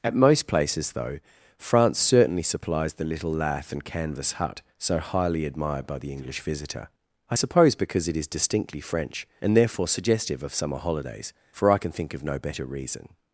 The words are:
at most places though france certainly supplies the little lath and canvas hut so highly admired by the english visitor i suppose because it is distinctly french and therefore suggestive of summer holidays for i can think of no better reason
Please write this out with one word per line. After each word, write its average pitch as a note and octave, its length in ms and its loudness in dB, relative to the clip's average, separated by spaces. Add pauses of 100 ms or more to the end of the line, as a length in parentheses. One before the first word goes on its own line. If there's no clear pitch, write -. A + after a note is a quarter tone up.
at A#2 120 0
most C3+ 320 6
places D2+ 460 0
though B1+ 260 -6 (380)
france A#2 420 2
certainly F2+ 420 4
supplies D#2+ 540 -2
the D#2+ 100 -6
little D#2+ 260 -4
lath D2+ 400 -2
and C#2+ 120 -8
canvas D2+ 500 -6
hut - 280 -4 (180)
so - 180 0
highly E2 480 0
admired C#2+ 400 -4
by C#2 140 -8
the C2+ 120 -8
english C2 300 -10
visitor D2 480 -8 (400)
i A#2+ 60 0
suppose C#3+ 420 6
because F2+ 320 0
it D#2+ 80 -2
is D#2+ 100 -2
distinctly - 540 -4
french - 480 -6 (120)
and G#2+ 160 4
therefore A2+ 300 4
suggestive F#2+ 560 0
of C#2+ 100 -8
summer C#2+ 260 -4
holidays C#2+ 540 -4 (200)
for G2+ 180 4
i G2+ 80 6
can E2+ 140 -4
think D#2 200 -6
of C#2 120 -8
no C#2+ 160 -2
better C#2+ 260 -6
reason C2 440 -10 (240)